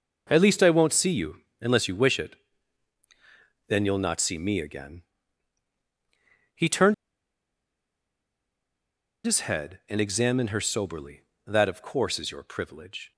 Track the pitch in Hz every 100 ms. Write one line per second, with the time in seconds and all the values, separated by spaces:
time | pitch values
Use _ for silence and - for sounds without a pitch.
0 | _ _ - 151 202 - 185 165 156 -
1 | 190 143 76 - _ _ 120 123 - 92
2 | 131 - 78 - _ _ _ _ _ _
3 | _ _ _ - _ _ _ 101 101 98
4 | 92 82 - 82 92 98 76 69 69 85
5 | _ _ _ _ _ _ _ _ _ _
6 | _ _ _ _ _ _ 165 - 190 214
7 | _ _ _ _ _ _ _ _ _ _
8 | _ _ _ _ _ _ _ _ _ _
9 | _ _ 233 - - 82 73 95 _ 104
10 | 104 98 120 127 113 104 - 113 92 82
11 | 71 71 _ _ - 104 101 87 - 143
12 | 101 - 78 71 - - 87 76 87 -
13 | -